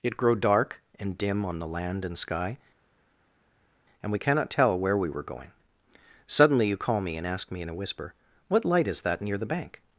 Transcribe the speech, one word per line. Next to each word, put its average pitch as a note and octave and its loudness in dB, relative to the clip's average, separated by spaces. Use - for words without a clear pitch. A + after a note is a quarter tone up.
It B2 -4
grow A#2 4
dark G#2+ 2
and G2 -4
dim G2+ 0
on E2+ -6
the E2 -6
land F2 -4
and F2 -6
sky, F2+ -4
and G#2 -2
we G#2 0
cannot C#3+ 0
tell A2+ 4
where F#2+ 2
we F#2 0
were C#2+ -6
going. C2 -12
Suddenly C#3 6
you G2+ 0
call A2 0
me E2+ -2
and E2 -6
ask F#2 -4
me F2+ -6
in E2 -6
a E2 -8
whisper, F2 -8
"What A3 2
light E3+ 2
is F#2 -2
that F2 0
near G2+ -2
the G#2+ -2
bank?" D#3 -6